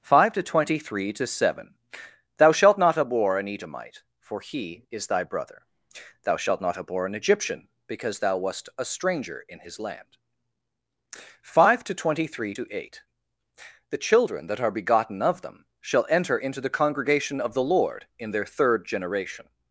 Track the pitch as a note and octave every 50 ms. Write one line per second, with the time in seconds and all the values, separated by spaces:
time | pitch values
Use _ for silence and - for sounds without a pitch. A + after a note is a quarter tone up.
0 | _ - C#3+ C#3+ F#3 A3 G#3+ G3+ F3 - - D#3+ D3 - D#3+ D3 - - G#2+ G2+
1 | G2 G2+ G#2 - B2+ A#2 - - B2 F2+ C#2+ - G1+ - _ _ _ _ - -
2 | - - _ _ _ _ _ - D3+ D#3+ D#3 - G3+ G3+ G3+ G3 F3+ E3+ D#3+ D#3+
3 | C#3+ A#2 B2 A#2 G#2+ G2 F#2+ G2 G2 G2+ G2+ F#2+ F#2 E2 C#2+ B1 A1+ A1+ - -
4 | _ _ _ _ _ - A2 G2 - - - C#3+ G2+ E2 E2+ A2+ _ _ - G#2+
5 | - - G2+ F#2 F2+ - - E2 C2+ - - - _ _ _ _ _ _ _ -
6 | - - _ _ _ G2+ E2+ - - G#2 F#2+ - F#2+ F2 F2 F#2 E2+ - F#2 F#2
7 | F#2 F#2+ G2+ G#2+ - - G3+ G#3 - - - - - _ _ _ _ - A2+ -
8 | - A2+ G2 - - G2 F#2+ F#2 F#2 F#2+ F2+ - - - _ - B2+ - - -
9 | - F#3 F#3 D#3 A2+ - D2 B1 - - F2 E2+ - F2 - - G#2+ G#2 - -
10 | - _ _ _ _ _ _ _ _ _ _ _ _ _ _ _ _ _ _ _
11 | _ _ - - - - - _ _ - - E3 F3 A3+ A#3+ A#3+ - - F3+ -
12 | - E3 D3+ D3+ D#3+ D#3 - - A2+ G2+ G2 - B2 - G#2 F#2+ - - - -
13 | _ _ _ _ _ _ _ _ _ _ _ - - - - _ _ _ - -
14 | - - G#3+ A#3+ B3 D#3+ G2 D2 D#2 E2+ G#2 A#2 B2+ A2 F#2+ A2+ F2+ F2 A#2 A2
15 | A2+ - G2+ F#2+ A2+ E3 F3 - - C#2+ - - _ _ _ _ - - - B2+
16 | - - D#3 F3+ F3 - C3 A2 B2+ C3+ C3+ C3+ B2 C3 - - D3+ D3 D3 C#3
17 | B2 C#3 D3 C#3+ C#3+ - C#3+ C3+ B2 A#2+ G#2+ C3 B2+ C#3+ F3+ F3 G#2+ D#2 - -
18 | - _ _ - A#2 G#2+ G2 G#2+ G2 - - - D3 B2 A#2 G#2 F2 - A2+ G2
19 | F2+ F2 G2+ G2 F#2 - - - - _ _ _ _ _